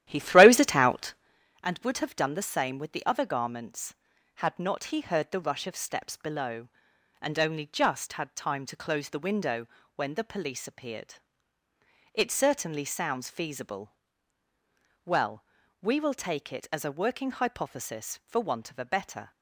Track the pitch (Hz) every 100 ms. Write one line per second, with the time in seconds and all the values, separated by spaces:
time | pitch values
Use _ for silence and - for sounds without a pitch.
0 | - 147 - 180 208 254 285 143 127 -
1 | - - _ _ _ _ 180 175 240 254
2 | 294 - 139 156 - 165 131 135 156 -
3 | - 220 254 127 120 120 117 - - -
4 | _ _ _ - 165 - 180 - - 311
5 | - 165 151 190 151 139 190 - - 147
6 | - - 156 151 127 117 120 _ _ _
7 | _ _ 147 151 156 160 147 - 254 135
8 | - - 143 - 156 139 135 - - 151
9 | 139 151 175 208 160 117 117 - _ -
10 | 139 156 220 - 147 123 - - 123 110
11 | - - _ _ _ _ _ _ _ _
12 | _ - 220 - 269 277 170 147 143 -
13 | 165 127 123 - 160 139 - 98 104 _
14 | _ _ _ _ _ _ _ _ _ _
15 | 170 170 110 92 _ _ _ _ 190 285
16 | 302 262 185 151 - 131 - 151 147 143
17 | 214 - 269 - 247 - 151 135 - 110
18 | - - _ 233 220 117 - - 123 196
19 | - 107 104 _